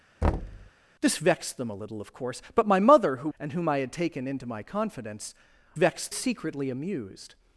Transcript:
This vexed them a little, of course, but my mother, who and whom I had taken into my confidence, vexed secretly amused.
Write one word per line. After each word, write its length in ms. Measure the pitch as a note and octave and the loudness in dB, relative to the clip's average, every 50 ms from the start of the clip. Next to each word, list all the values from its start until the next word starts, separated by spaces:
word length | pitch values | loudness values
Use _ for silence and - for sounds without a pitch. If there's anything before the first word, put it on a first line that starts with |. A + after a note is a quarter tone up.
| _ _ _ _ - - - - - - - - - - _ _ _ _ _ _ | _ _ _ _ 2 2 2 0 -6 -10 -14 -18 -20 -20 _ _ _ _ _ _
This 180 | - C4+ - - | 0 0 2 4
vexed 380 | D3+ F3+ D#3+ - - - - | 4 2 2 2 -2 -10 -6
them 140 | - B2+ A2+ | -6 -6 -6
a 60 | G#2 | -6
little, 240 | F#2+ G#2+ G#2 A2 G#2+ | -8 -8 -8 -8 -8
of 120 | G2+ - | -10 -10
course, 300 | _ - C3 B2 B2+ - - - - | _ -8 -6 -6 -6 -8 -14 0 0
but 120 | A#3 G#3+ | 2 4
my 140 | G#3 G3 F#3 | 4 4 6
mother, 360 | G3+ B3 D4 D4+ G#3 D#3 C3 | 8 8 8 8 8 2 -2
who 120 | B2 C#3+ D#3+ - | -2 -4 -6 -6
and 140 | _ D3 D3+ | _ -8 -6
whom 160 | B2 F3 E3+ | -4 -2 0
I 100 | D#3+ C#3+ | 0 0
had 140 | C#3 C3+ B2+ | 0 -2 -4
taken 340 | - E3 F3 D#3+ - C#3+ B2+ | -2 -4 -4 -2 -2 -4 -6
into 200 | C3+ C#3 B2+ C3 | -4 -6 -6 -6
my 180 | A#2+ A2+ G#2+ G#2 | -8 -8 -10 -10
confidence, 720 | - - G#3 A3 G#3 - C#3 G#2+ A2 G#2 G#2 - - - _ _ _ _ _ _ _ _ | -6 -4 -4 -4 -4 -6 -10 -12 -10 -12 -10 -12 -14 -16 _ _ _ _ _ _ _ _
vexed 380 | D3 E3+ E3 - - - - - | 2 2 2 2 -2 -10 -8 -8
secretly 560 | - - B3+ A#3 - - D#3+ D3+ C#3 C#3 C3 | -4 -2 -2 -4 -2 -6 -8 -6 -4 -4 -4
amused. 640 | B2 B2+ D3 F#3+ G#3 C#3 G#2+ F#2 G#2+ - - - - _ _ _ _ | -4 -4 -6 -6 -6 -6 -8 -10 -14 -18 -20 -20 -20 _ _ _ _